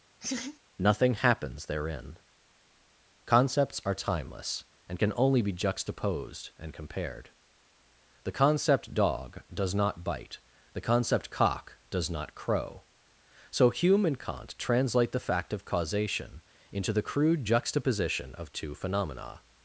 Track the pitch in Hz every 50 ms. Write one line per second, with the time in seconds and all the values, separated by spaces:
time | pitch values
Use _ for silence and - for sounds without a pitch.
0 | _ _ _ _ - - 269 233 247 269 302 _ _ _ _ - 92 101 104 -
1 | 131 127 123 - - 123 117 - - 67 62 73 - - 76 76 76 80 78 65
2 | 64 73 82 - _ _ _ _ _ _ _ _ _ _ _ _ _ _ _ _
3 | _ _ _ _ _ - 120 120 135 135 - 143 139 - - - - 98 98 -
4 | - - 92 80 69 60 60 55 - - - - - _ _ _ _ - 92 87
5 | 110 101 - 117 127 135 135 127 107 104 90 87 - 95 92 - - - 98 -
6 | - 104 90 73 64 57 - - - - _ - - 80 73 - 78 76 - 95
7 | 87 69 60 57 - - _ _ _ _ _ _ _ _ _ _ _ _ _ _
8 | _ _ _ _ _ 101 - - 135 147 151 151 - - 143 127 - - 76 107
9 | 101 87 67 60 65 64 - - - _ - 98 98 90 92 101 101 104 - 85
10 | 85 90 78 62 55 - - - _ _ _ _ _ _ _ - - - 117 120
11 | 120 - 131 107 - - - - 117 92 - - - - - _ _ _ - 92
12 | 80 78 82 76 76 - _ - - - 110 87 57 - - - _ _ _ _
13 | _ _ _ _ _ _ _ - - - - - 123 120 - - - 180 190 208
14 | 208 165 139 - - - 80 - - - - - - - 120 123 135 123 - 123
15 | 120 117 - 127 - - 95 87 85 - 107 98 - - - 90 85 76 101 104
16 | 107 104 - - - - - 78 _ _ _ _ _ _ - 98 98 - 101 107
17 | - - - 143 151 160 170 156 120 98 113 120 - - - 143 - 135 113 101
18 | 90 82 - - 71 65 65 - 85 - - - - 73 73 - - 92 95 101
19 | 98 76 65 58 53 57 52 - _ _ _ _